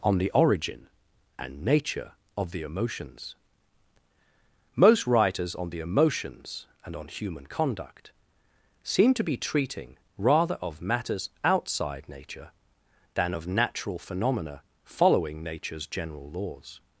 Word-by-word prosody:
ON 105 -3 +4
THE 95 +2 0
ORIGIN - - +3 0.5
AND 65 +3 -10
NATURE 145 +6 +1 0.2
OF 100 -3 -3
THE 85 -1 -6
EMOTIONS 95 +11 -6 1.4
Most 215 +5 +8
writers 95 -7 +3
on 90 -1 -6
the 85 0 -8
emotions 115 - 0 0.2
and - - -10
on - - -10
human 70 - -8
conduct - - -4 0.7
seem 235 +7 +5
to 230 -3 -1
be 150 - -2
treating 130 - -3 0.2
rather 155 - +4
of 80 -1 -7
matters 115 0 -2
outside 70 -2 0
nature 70 -2 -13 0.6
than 90 0 0
of 80 - -7
natural 90 +2 -1
phenomena 95 - -3 0.2
following 80 0 +2
nature's 80 -1 -7
general 75 -5 -8
laws. 90 -5 -8
90 Hz, 120 wpm, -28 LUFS, 80-120 Hz, 1.4 s, Most